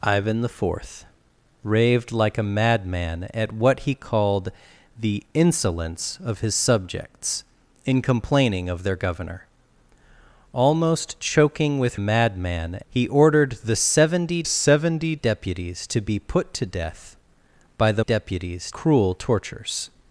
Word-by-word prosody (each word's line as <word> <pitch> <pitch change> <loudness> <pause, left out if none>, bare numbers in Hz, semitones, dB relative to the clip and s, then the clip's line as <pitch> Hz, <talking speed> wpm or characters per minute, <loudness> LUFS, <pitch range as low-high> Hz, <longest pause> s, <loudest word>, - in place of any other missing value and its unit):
Ivan 105 +2 +1
the 120 - -2
Fourth. - - -6 0.6
raved 115 +2 +2
like 110 -1 0
a - - 0
madman 95 -5 -1
at 110 -1 -3
what 125 +4 +3
he 140 0 -1
called 100 -6 -1 0.5
the 105 -2 -3
insolence 85 - 0
of 115 -5 -5
his 105 -2 -1
subjects, 110 -8 0 0.4
in 130 -1 +2
complaining 120 -5 +1
of 90 -1 -6
their 95 0 -2
governor. 90 -2 -6 1.1
Almost 160 +5 +2
choking 150 -1 +2
with 120 -4 -1
madman, 95 -5 -1
he 125 -1 0
ordered 145 -4 +5
the 115 0 -1
seventy 170 - +3
seventy 160 +2 +3
deputies 90 - -4
to 120 - -1
be 105 0 -3
put - - -3
to - - -3
death - - -9 0.6
by 110 -1 +4
the 110 +1 0
deputies 95 -6 -3
cruel 130 - +2
tortures. 90 - -3
110 Hz, 120 wpm, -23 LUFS, 95-135 Hz, 1.1 s, ordered